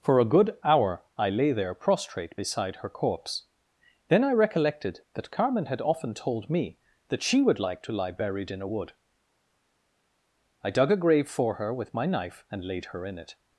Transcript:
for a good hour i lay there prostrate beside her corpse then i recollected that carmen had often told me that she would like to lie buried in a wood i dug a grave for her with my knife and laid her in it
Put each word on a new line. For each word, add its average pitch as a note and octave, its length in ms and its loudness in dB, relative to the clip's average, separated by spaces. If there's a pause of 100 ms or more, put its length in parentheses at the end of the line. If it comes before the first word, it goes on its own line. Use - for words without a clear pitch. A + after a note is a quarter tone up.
for C3 180 4
a A2+ 120 4
good G3 320 6
hour A2+ 400 4 (120)
i G#2 140 0
lay B2+ 220 2
there F#2+ 240 -2
prostrate - 600 -2
beside F#2+ 400 -4
her G2+ 120 -8
corpse - 580 -6 (600)
then G#3 160 4
i C#4 80 0
recollected G3 720 0 (140)
that - 160 -10
carmen A3+ 340 -2
had - 160 -6
often C#3 320 -2
told A2+ 360 -6
me D3 300 -2 (300)
that - 140 -4
she C4 180 4
would A#3+ 180 4
like F#2 240 -2
to A2+ 100 -6
lie F#2 180 -2
buried G2 400 -4
in F#2+ 100 -8
a G2 60 -8
wood G2 280 -6 (1700)
i G2+ 80 -4
dug C3 200 2
a G#3 60 4
grave D#3+ 320 4
for A2+ 260 -2
her A2 180 -4
with B2 200 -8
my A#2 140 -2
knife G2 440 -6
and F#2+ 140 -8
laid F#2 220 -6
her F2+ 180 -10
in F#2+ 140 -8
it - 160 -16 (240)